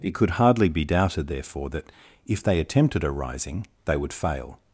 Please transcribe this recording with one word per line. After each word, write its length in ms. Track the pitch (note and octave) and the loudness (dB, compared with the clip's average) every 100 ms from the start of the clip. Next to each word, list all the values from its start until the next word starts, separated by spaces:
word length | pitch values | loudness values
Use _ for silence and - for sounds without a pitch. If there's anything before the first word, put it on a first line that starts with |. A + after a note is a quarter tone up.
It 140 | G2 | -4
could 160 | - G#2 | 0 0
hardly 380 | - A#2+ A#2 G2 | 4 4 6 2
be 160 | D#2+ | 2
doubted, 440 | D2+ F2 F#2+ - D2 | 0 2 2 -2 -6
therefore, 420 | C#2 - C#2 C#2 | -8 -8 -8 -6
that, 220 | C#2 - - - _ - | -8 -10 -20 -20 _ -4
if 180 | G#2+ | -2
they 160 | - F2 | 2 2
attempted 420 | - C#3 D3 - | 2 4 4 2
a 80 | D#2 | -2
rising, 560 | C#2 B1+ B1+ C2 C#2+ - _ - | -4 -6 -8 -8 -8 -10 _ -2
they 100 | D2 | -2
would 180 | D2 | -2
fail. 460 | - F2 C#2 A#1+ - _ | -4 -4 -4 -8 -16 _